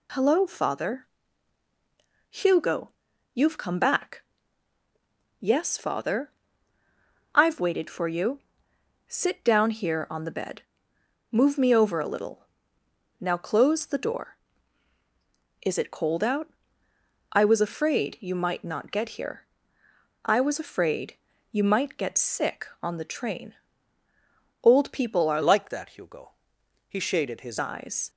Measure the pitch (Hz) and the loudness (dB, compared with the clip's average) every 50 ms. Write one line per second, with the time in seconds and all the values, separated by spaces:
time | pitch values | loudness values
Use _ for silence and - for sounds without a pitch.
0 | _ - - 269 262 285 311 359 392 - - - 147 131 139 - 156 185 247 269 | _ -8 -2 2 2 4 4 4 2 0 0 -2 0 0 0 -2 -4 -6 -6 -6
1 | _ _ _ _ _ _ _ _ _ _ _ _ _ _ _ _ _ _ _ _ | _ _ _ _ _ _ _ _ _ _ _ _ _ _ _ _ _ _ _ _
2 | _ _ _ _ _ _ - - - 381 381 349 - 170 160 - - - _ _ | _ _ _ _ _ _ -16 0 4 4 4 6 4 2 -2 -2 -6 -12 _ _
3 | _ _ _ _ _ _ _ 233 277 311 - - - 196 180 180 185 269 - - | _ _ _ _ _ _ _ 0 0 0 0 -4 -6 -4 0 2 2 2 2 0
4 | - _ - - _ _ _ _ _ _ _ _ _ _ _ _ _ _ _ _ | -4 _ -20 -20 _ _ _ _ _ _ _ _ _ _ _ _ _ _ _ _
5 | _ _ _ _ _ _ _ _ - 185 233 311 349 - - - - 151 - 107 | _ _ _ _ _ _ _ _ 0 2 2 2 0 -4 -8 -4 -4 -4 -4 -2
6 | - 147 180 233 294 - _ _ _ _ _ _ _ _ _ _ _ _ _ _ | -2 -2 -2 -2 -4 -8 _ _ _ _ _ _ _ _ _ _ _ _ _ _
7 | _ _ _ _ _ _ _ - 320 330 - - 175 175 165 175 156 - - - | _ _ _ _ _ _ _ 4 4 4 2 0 -2 0 0 -2 -6 -8 -6 -4
8 | 175 165 165 170 180 233 285 277 _ _ _ _ _ _ _ _ _ _ _ _ | -4 -2 -2 0 -2 -2 -2 -4 _ _ _ _ _ _ _ _ _ _ _ _
9 | _ _ - - - 349 359 _ _ 240 220 214 214 226 214 220 208 165 160 160 | _ _ -10 -4 -4 -4 -4 _ _ 2 4 4 2 2 -2 -2 -2 -2 -2 -2
10 | - - 165 156 160 160 165 - - - - - _ _ _ _ _ _ _ _ | -4 -6 -8 -8 -8 -8 -8 -8 -10 -10 -12 -16 _ _ _ _ _ _ _ _
11 | _ _ _ _ _ _ - 220 269 294 285 285 262 247 240 226 220 202 175 160 | _ _ _ _ _ _ 2 4 4 4 4 2 2 4 6 4 4 4 2 -4
12 | 147 - - - - - - _ _ _ _ _ _ _ _ _ _ _ _ _ | -4 -4 -6 -6 -8 -10 -10 _ _ _ _ _ _ _ _ _ _ _ _ _
13 | _ _ _ _ 180 180 175 175 - - - 214 254 294 320 311 - _ - 269 | _ _ _ _ -2 -2 -2 -2 -2 0 4 4 6 4 4 0 -4 _ -6 -4
14 | - 160 - - - - - _ _ _ _ _ _ _ _ _ _ _ _ _ | -2 -4 -4 -4 -8 -12 -18 _ _ _ _ _ _ _ _ _ _ _ _ _
15 | _ _ _ _ _ _ _ _ _ _ _ _ - 190 180 185 - - - - | _ _ _ _ _ _ _ _ _ _ _ _ -6 -4 -2 -2 -6 -6 -6 -4
16 | 170 156 160 170 208 233 269 302 320 _ _ _ _ _ _ _ _ _ _ _ | -2 -2 0 0 0 -2 -2 -4 -6 _ _ _ _ _ _ _ _ _ _ _
17 | _ _ _ _ _ _ - 208 208 208 220 208 214 202 - - 294 311 302 208 | _ _ _ _ _ _ 2 4 6 6 6 4 2 -2 0 -2 0 0 2 0
18 | 143 - - _ - 180 185 180 180 175 175 - - 170 165 135 - - - 202 | -2 -2 -6 _ -8 -6 -4 -2 -2 -2 -4 -6 -6 -6 -6 -6 -8 -6 -6 -6
19 | 233 220 - - - - - - _ _ _ _ _ _ _ _ _ _ _ _ | -6 -6 -8 -8 -8 -8 -10 -12 _ _ _ _ _ _ _ _ _ _ _ _
20 | _ _ _ _ _ - 214 240 262 285 294 - 302 - - - 175 160 151 - | _ _ _ _ _ 0 2 2 2 2 0 -2 -8 -6 -2 0 0 0 0 -2
21 | 127 - - _ _ _ _ _ _ _ - 208 202 202 208 233 285 277 - - | -6 -10 -14 _ _ _ _ _ _ _ -2 0 2 4 4 2 2 -4 -6 -6
22 | 190 180 - - - - - - 285 196 - _ - - - _ - 170 170 165 | -6 -4 -2 -4 -4 -4 -4 -4 -4 -4 -4 _ -18 -18 -14 _ -8 -6 -6 -6
23 | 160 - - - - 233 180 - - - - _ _ _ _ _ _ _ _ _ | -8 -10 -10 -8 -6 -6 -6 -6 -10 -16 -20 _ _ _ _ _ _ _ _ _
24 | _ _ _ _ _ _ _ _ _ _ _ _ - 226 247 277 277 - - - | _ _ _ _ _ _ _ _ _ _ _ _ 6 8 8 8 4 0 -4 -4
25 | 247 220 - 180 160 156 151 - 143 156 196 202 - - - 98 90 - - - | -4 -2 0 0 2 2 0 2 4 4 4 4 4 -6 -10 -10 -10 -12 -16 -20
26 | 95 - - 73 71 - _ _ _ _ _ _ _ _ _ _ _ _ - 196 | -18 -16 -18 -20 -20 -20 _ _ _ _ _ _ _ _ _ _ _ _ -8 -6
27 | - - - 170 147 120 117 - - 123 107 - 147 - - - - - - - | -4 0 0 0 0 -2 -6 -10 -10 -10 -6 -6 -6 -6 -8 -12 -12 -8 -8 -8
28 | - - _ | -8 -8 _